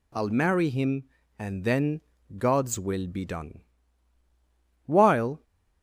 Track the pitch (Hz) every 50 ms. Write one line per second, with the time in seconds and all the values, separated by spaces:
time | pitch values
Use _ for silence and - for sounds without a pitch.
0 | _ _ - 110 107 104 107 127 151 180 190 180 170 151 120 131 135 135 135 135
1 | 131 _ _ _ _ _ _ - 107 101 98 95 92 113 123 135 147 147 151 156
2 | _ _ _ _ _ _ 101 98 110 123 135 139 131 123 - 101 92 98 95 95
3 | 95 90 90 95 92 - 90 82 78 76 - - _ _ _ _ _ _ _ _
4 | _ _ _ _ _ _ _ _ _ _ _ _ _ _ _ _ _ - 147 190
5 | 214 214 160 120 113 123 147 - _ _ _ _ _ _ _ _